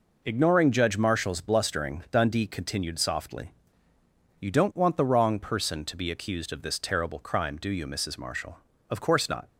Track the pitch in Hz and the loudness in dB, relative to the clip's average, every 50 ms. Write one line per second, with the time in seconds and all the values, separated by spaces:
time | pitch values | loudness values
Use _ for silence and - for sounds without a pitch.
0 | _ _ _ _ _ 127 110 120 156 170 180 180 165 143 110 123 120 113 92 101 | _ _ _ _ _ -6 0 2 4 4 6 6 6 6 6 6 4 4 4 2
1 | 110 110 113 110 - 98 90 82 - - 110 110 104 - - 78 73 69 71 85 | 4 4 4 2 2 -2 -4 -4 0 2 2 2 2 2 -2 -2 -4 -4 -6 -8
2 | - - - 120 113 113 107 117 110 - - - 87 - - 101 90 82 82 80 | -10 2 4 4 4 6 4 0 -2 -2 -4 -6 -6 -4 -2 -2 -2 -2 -2 -2
3 | - 95 82 76 - - - - - - _ _ _ _ _ _ _ _ _ _ | -2 0 0 -2 -4 -6 -10 -10 -10 -12 _ _ _ _ _ _ _ _ _ _
4 | _ _ _ _ _ _ _ _ - 98 92 139 185 202 - 175 180 175 - - | _ _ _ _ _ _ _ _ -8 0 2 2 2 2 2 2 2 2 2 2
5 | 143 127 127 120 117 110 110 101 - - 113 101 - - 82 78 76 - - 87 | 2 4 4 4 4 4 2 -2 -4 -4 -4 -2 -2 -4 -4 -6 -6 -8 -6 -6
6 | 90 85 85 - - - 92 85 78 - 85 71 76 78 - - - - 98 87 | -4 -4 -4 -6 -6 -6 -4 -4 -4 -6 -8 -8 -6 -6 -6 -6 -2 -2 0 0
7 | 85 80 78 76 _ - - 101 82 73 73 76 - 98 98 90 76 67 71 71 | 0 -2 -6 -10 _ -2 -2 0 0 -2 -4 -6 -4 -4 -4 -4 -4 -6 -6 -6
8 | - - - - 65 62 - - - - - - _ _ _ _ _ _ 117 - | -6 -6 -8 -10 -10 -8 -8 -8 -10 -10 -16 -20 _ _ _ _ _ _ -8 -4
9 | - - 165 151 - - 76 60 - _ _ | 0 2 2 2 2 -2 -6 -8 -8 _ _